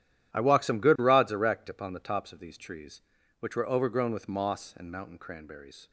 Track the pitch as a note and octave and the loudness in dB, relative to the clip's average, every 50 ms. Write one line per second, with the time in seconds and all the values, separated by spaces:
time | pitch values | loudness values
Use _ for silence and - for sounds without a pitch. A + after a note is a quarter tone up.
0 | _ _ _ _ _ _ - A2 A2+ C3+ C#3+ C3+ - - B2 G#2+ - D3 D#3 - | _ _ _ _ _ _ -4 0 4 4 4 4 4 0 -4 4 6 4 6 6
1 | A#2+ B2+ C3 C3+ B2 - A2 G2 G#2+ A2+ G2+ - _ - F#2 - G2+ F#2+ F#2 E2+ | 6 6 6 6 6 4 0 0 0 0 0 -2 _ -16 -12 -10 -10 -10 -10 -10
2 | _ - G#2 G2 - - F#2 D#2 F2+ E2 D#2 - - - F2+ D#2 D2+ C#2 - - | _ -4 -4 -4 -4 -8 -18 -16 -16 -16 -16 -16 -14 -14 -14 -14 -14 -16 -20 -20
3 | _ _ _ _ _ _ _ _ - A2 - A#2+ A2+ - C3 B2+ C3 B2 G#2 B2+ | _ _ _ _ _ _ _ _ -10 -4 -4 -4 -2 0 0 0 0 0 0 0
4 | B2 A#2+ A2+ G2+ - - G2 G2 G2 G2+ G2 - - - - - F2 E2+ F2 F#2+ | 0 0 -2 -4 -6 -4 -2 0 0 0 -2 -4 -8 -18 -18 -16 -14 -12 -12 -12
5 | G2 - F2 E2+ - - F2 D#2+ D#2 D2+ D2+ D2 C#2+ C#2+ - - - _ | -12 -14 -16 -18 -14 -14 -14 -14 -14 -16 -16 -16 -18 -18 -20 -20 -20 _